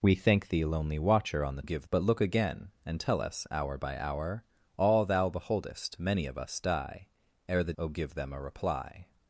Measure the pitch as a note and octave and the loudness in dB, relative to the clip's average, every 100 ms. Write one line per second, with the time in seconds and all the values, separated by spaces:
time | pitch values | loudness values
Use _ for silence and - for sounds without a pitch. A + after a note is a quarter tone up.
0 | G2+ F#2 - G2+ - E2+ D#2 D#2+ D2+ D2+ | 6 6 6 4 4 0 2 0 0 0
1 | E2+ G#2+ - D2+ C#2 C#2 - D3+ - F2+ | 4 4 2 -2 -2 -4 -4 -6 0 2
2 | F#2+ A2+ F#2 A2 G2+ - - _ - E2 | 2 2 2 2 0 -4 -14 _ -8 -4
3 | - F#2 A1 - - D2+ C#2+ C#2 C2+ C2+ | 0 0 -2 -8 -6 -4 -4 -4 -6 -4
4 | D2 C#2+ D#2+ A2 _ _ _ - G2+ A2 | -4 -4 -4 -6 _ _ _ 0 4 4
5 | G2+ F#2 F#2 E2+ - G#2+ - - - - | 4 2 2 -2 -2 -2 -2 -10 -12 -4
6 | F2 G2 C#2+ C2 B1+ - F#2 D#2+ C#2 - | 0 0 -2 -6 -8 -4 -2 -2 -4 -12
7 | - _ _ _ - F2+ E2+ D#2+ E2 D2+ | -18 _ _ _ -2 0 0 -2 -4 -2
8 | D2 D#2 C#2 C#2 C#2 - F#2 C#2 C2+ - | -4 -4 -6 -6 -10 -4 -2 -2 -6 -16
9 | F#2 _ | -20 _